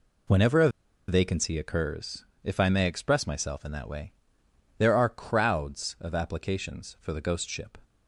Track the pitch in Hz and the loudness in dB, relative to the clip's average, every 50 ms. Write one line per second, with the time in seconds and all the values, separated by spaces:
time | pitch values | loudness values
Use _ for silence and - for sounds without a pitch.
0 | _ _ _ _ _ - 101 95 107 123 139 160 165 151 - _ _ _ _ _ | _ _ _ _ _ 2 4 6 6 6 6 6 6 4 2 _ _ _ _ _
1 | _ - 87 92 92 - 92 80 - - 82 78 78 - - 85 80 73 78 82 | _ 2 2 2 4 4 0 -2 -2 -2 -4 -6 -6 -2 -2 -2 -2 -2 -4 -8
2 | - - - - _ _ _ _ - 104 95 - 95 92 95 98 92 90 - - | -10 -12 -14 -16 _ _ _ _ -8 -4 0 2 2 4 4 4 2 2 0 -4
3 | - - 143 143 - - 73 - - 76 71 69 - 76 73 73 58 52 73 73 | 0 0 0 0 0 -4 -6 -4 -6 -6 -8 -8 -8 -10 -10 -8 -8 -8 -10 -10
4 | 78 90 _ _ _ _ _ _ _ _ _ _ _ _ _ _ 107 117 104 117 | -10 -12 _ _ _ _ _ _ _ _ _ _ _ _ _ _ 4 4 4 4
5 | 123 117 - - - - - 110 107 117 95 78 71 71 71 - - - - _ | 2 0 0 -8 -8 -2 0 2 2 2 0 0 -2 -6 -10 -10 -10 -10 -10 _
6 | - 85 80 85 82 - 85 80 - - 98 95 - - 73 80 80 - - _ | -8 -4 -2 -2 -2 -4 -6 -6 -4 -4 -4 -4 -4 -8 -10 -12 -14 -16 -20 _
7 | _ - 78 78 - 90 87 85 - - - - - - - - - _ _ _ | _ -6 -6 -4 -2 -2 -2 -2 -4 -8 -8 -12 -12 -14 -18 -20 -20 _ _ _
8 | _ | _